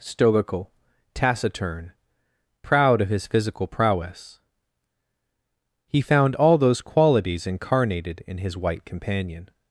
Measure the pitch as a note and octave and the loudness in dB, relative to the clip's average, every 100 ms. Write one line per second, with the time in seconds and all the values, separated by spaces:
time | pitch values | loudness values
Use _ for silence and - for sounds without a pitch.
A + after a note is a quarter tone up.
0 | - - A#2 G#2+ G2+ F2+ - _ _ _ | -16 0 2 2 -2 -8 -10 _ _ _
1 | _ - C3 A#2+ G#2+ - F#2 E2 F2 _ | _ -2 -2 0 -6 -6 -8 -8 -14 _
2 | _ _ _ _ _ _ - C#3+ C#3 A2+ | _ _ _ _ _ _ 0 2 4 2
3 | G2 G#2 - A2+ G#2+ - F#2 - A2+ F#2+ | 0 -2 -2 -2 -2 -6 -8 0 0 0
4 | E2 - - - _ _ _ _ _ _ | -4 -14 -20 -20 _ _ _ _ _ _
5 | _ _ _ _ _ _ _ _ _ D3 | _ _ _ _ _ _ _ _ _ -2
6 | - D3 C3+ B2+ D3+ E3 C3 B2 - - | 2 4 4 4 4 6 4 2 0 2
7 | D#3 B2 F#2 F2 F#2 F#2 - C3 A#2+ F2 | 4 4 0 -4 -6 -8 -2 0 0 -4
8 | E2+ E2 - F#2 F#2+ F2+ F2+ D#2+ - F2 | -6 -12 -12 -8 -8 -4 -4 -4 -10 -10
9 | - G2 F#2 E2 F2+ _ _ | -4 -4 -4 -10 -18 _ _